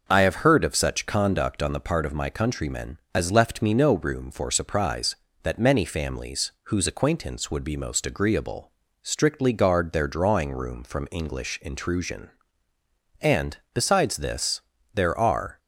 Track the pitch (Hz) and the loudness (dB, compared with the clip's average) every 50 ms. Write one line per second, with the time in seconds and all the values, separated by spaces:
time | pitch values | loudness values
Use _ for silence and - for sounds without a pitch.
0 | _ _ 92 98 95 95 - - - 156 165 135 82 76 - - - 76 - - | _ _ 6 6 6 6 4 4 4 6 6 6 4 2 0 0 0 0 0 -2
1 | - - - 104 101 98 92 80 67 64 - - 73 73 71 73 _ - 87 82 | -6 -2 0 2 2 2 2 0 -2 -2 -2 -2 -2 -2 -2 -4 _ -2 -2 0
2 | 73 73 71 76 69 69 - - 110 123 - - 80 71 64 60 60 58 71 - | 0 -2 -4 -4 -4 -6 -2 -2 -2 -2 0 -4 -6 -6 -6 -8 -10 -10 -12 -16
3 | _ _ _ 92 87 87 98 113 113 - - - 110 107 107 120 147 151 110 82 | _ _ _ -2 -2 4 4 4 4 4 0 -2 0 2 4 4 4 4 2 2
4 | 78 71 65 64 64 65 - - 73 62 - - - - - 101 101 76 60 60 | 0 -4 -4 -4 -8 -12 -8 -6 -4 0 0 0 0 0 -2 0 0 0 -2 -2
5 | 55 - - _ _ _ _ _ - 82 - - 110 131 143 120 85 - - 82 | -4 -6 -6 _ _ _ _ _ -6 -6 -2 2 4 4 4 4 2 0 -4 -4
6 | 71 67 65 60 60 60 69 - - - _ _ _ - 113 101 - - - - | -4 -4 -6 -8 -10 -8 -6 -6 -6 -6 _ _ _ -4 -2 -2 -2 -2 -2 0
7 | - 143 170 156 - 67 62 58 - - 78 71 67 78 76 69 67 62 - - | 0 0 0 -2 -6 -10 -8 -8 -8 -6 -6 -6 -4 -6 -6 -6 -6 -6 -6 -6
8 | - 69 65 - 98 110 107 82 62 55 50 - - _ _ _ _ _ _ _ | -6 -6 -4 0 0 2 2 0 -2 -6 -12 -12 -14 _ _ _ _ _ _ _
9 | _ - - - 151 151 - - 135 127 120 - 107 95 87 87 87 82 - 82 | _ -8 -2 2 2 0 2 2 0 0 2 4 4 4 4 4 2 0 0 0
10 | 76 69 - 78 90 101 110 92 76 69 67 64 64 62 62 60 62 - - 71 | 0 0 0 0 2 2 2 2 0 -2 -4 -6 -6 -6 -8 -10 -12 -8 -6 -6
11 | 73 - - 85 80 73 69 65 - - - - - - 67 - - - 87 90 | -6 -4 -6 -6 -6 -4 -6 -6 -6 -8 -10 -8 -8 -10 -8 -6 -2 -2 -2 -2
12 | 85 - - 50 - - _ _ _ _ _ _ _ _ _ _ _ _ _ _ | -2 -4 -8 -10 -12 -18 _ _ _ _ _ _ _ _ _ _ _ _ _ _
13 | _ _ _ _ - 156 131 82 69 73 - - _ _ _ 120 - - 196 196 | _ _ _ _ 2 2 2 2 0 -4 -8 -12 _ _ _ -4 2 2 4 4
14 | 160 104 - - 71 60 57 58 - - - - _ _ _ _ _ _ _ 104 | 4 0 -2 -4 -4 -6 -4 -4 -4 -4 -4 -6 _ _ _ _ _ _ _ 0
15 | 90 85 - - 117 - 71 57 95 98 - _ _ | 0 0 2 2 2 2 2 0 -4 -8 -14 _ _